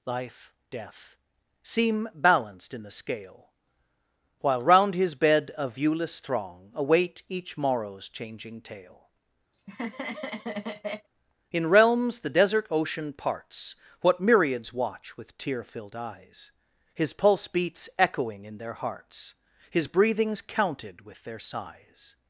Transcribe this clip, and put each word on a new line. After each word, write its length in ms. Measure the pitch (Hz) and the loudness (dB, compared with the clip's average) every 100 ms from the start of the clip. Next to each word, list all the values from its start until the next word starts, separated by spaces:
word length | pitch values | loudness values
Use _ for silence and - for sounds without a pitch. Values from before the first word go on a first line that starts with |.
| - | -4
Life, 480 | 123 123 - - _ _ | -6 -6 -14 -20 _ _
death, 460 | 120 101 - - _ _ _ _ _ | -12 -12 -18 -20 _ _ _ _ _
seem 460 | - - 226 214 220 | -2 2 2 0 -4
balanced 580 | 156 165 165 107 92 - | 2 4 4 2 -10 -10
in 120 | 120 | -10
the 60 | 104 | -6
scale, 600 | - - 117 92 92 _ _ _ _ _ _ _ _ _ _ | -6 -4 -8 -8 -20 _ _ _ _ _ _ _ _ _ _
While 240 | 143 127 | 0 2
round 320 | 131 185 202 | 8 8 6
his 200 | 180 185 | 2 0
bed 360 | 139 156 151 143 - | 2 4 4 2 -6
a 100 | 135 | -6
viewless 520 | 123 151 160 160 - | 0 0 0 -2 -2
throng 500 | - 123 95 90 98 | -2 -4 -4 -16 -12
Await 480 | - 139 165 180 - _ | -6 4 4 4 -6 _
each 300 | 185 180 - | -10 -8 -2
morrow's 500 | 139 127 104 98 - | 0 0 -4 -10 -12
changing 540 | - 113 110 110 113 | -10 -12 -12 -14 -14
tale. 480 | - 107 92 - _ _ _ _ _ - - - 233 - 262 226 - 214 - 208 214 - 208 208 _ _ _ _ _ | -14 -14 -16 -20 _ _ _ _ _ -20 -20 -10 -10 -8 -10 -10 -10 -10 -8 -8 -10 -10 -10 -10 _ _ _ _ _
In 160 | 170 165 | -4 6
realms 540 | 202 226 240 247 220 | 8 8 4 -2 -4
the 100 | 151 | 0
desert 380 | 156 196 214 - | 4 4 4 0
ocean 440 | 160 156 - 151 | -2 0 -4 -8
parts 600 | - 139 98 _ - - - - _ | -4 -4 -4 _ -8 -8 -10 -20 _
What 200 | 175 180 | 2 4
myriads 500 | 196 226 151 123 110 | 6 6 6 0 -6
watch 440 | 120 117 92 - - | -4 -4 -6 -16 -14
with 180 | 110 - | -16 -8
tear 240 | 147 127 | -4 -4
filled 320 | 107 117 104 117 | -6 -14 -12 -10
eyes, 560 | 117 95 - - - _ _ _ _ | -10 -12 -18 -14 -16 _ _ _ _
His 200 | - 151 | -2 -2
pulse 340 | - 202 190 - | 4 4 4 2
beats 420 | 180 175 - - - | 0 0 -2 -2 2
echoing 480 | 185 - 117 101 104 | 2 2 -4 -6 -14
in 140 | 107 | -10
their 140 | 113 | -10
hearts, 600 | - 127 98 _ - - - _ _ _ | -6 -6 -8 _ -8 -8 -10 _ _ _
His 160 | 175 151 | 0 2
breathings 540 | 175 220 214 214 214 | 4 4 2 0 -2
counted 600 | - - 190 143 107 85 | -4 0 0 -2 -12 -16
with 220 | 104 98 | -20 -16
their 160 | - 113 | -12 -10
sighs! 760 | - 120 90 - - - - - | -8 -8 -10 -16 -20 -18 -16 -16